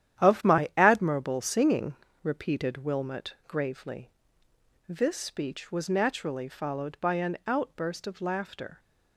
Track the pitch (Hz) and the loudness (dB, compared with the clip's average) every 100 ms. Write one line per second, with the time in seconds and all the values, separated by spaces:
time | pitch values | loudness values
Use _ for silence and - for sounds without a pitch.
0 | _ - 185 214 202 160 151 - 196 226 | _ 4 4 6 4 4 4 6 8 8
1 | 170 143 131 131 - 226 302 156 120 - | 2 0 -2 -4 -2 2 2 2 -2 -10
2 | _ _ 160 147 - 139 127 131 143 139 | _ _ -6 -4 -2 -2 -2 -4 -4 -2
3 | 135 131 - - - 156 139 131 - 123 | -4 -8 -12 -18 -6 -4 -4 -6 -10 -12
4 | 127 _ _ _ _ _ _ _ - 170 | -14 _ _ _ _ _ _ _ -14 -2
5 | 262 - - - 143 - - 175 165 185 | -2 -2 -10 -6 -6 -8 -6 -6 0 0
6 | 214 - 160 131 131 - 147 139 143 - | 0 -2 -6 -6 -8 -6 -6 -4 -6 -4
7 | 175 175 175 175 - 262 - - 165 175 | -2 0 -2 -4 -4 -2 -4 -6 -6 -6
8 | 202 185 180 185 196 - - - _ _ | -12 -6 -4 -4 -6 -12 -14 -14 _ _
9 | _ | _